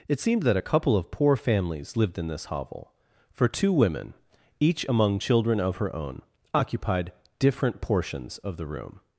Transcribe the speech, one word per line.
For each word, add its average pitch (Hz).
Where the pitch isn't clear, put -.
It 147
seemed 226
that 113
a 92
couple 147
of 87
poor 147
families 87
lived 107
in 82
this 78
hovel, -
for 123
two 196
women, 82
each 165
among 107
children 113
of 92
her 101
own, 73
occupied 95
different 131
portions 76
of 92
the 82
room. 67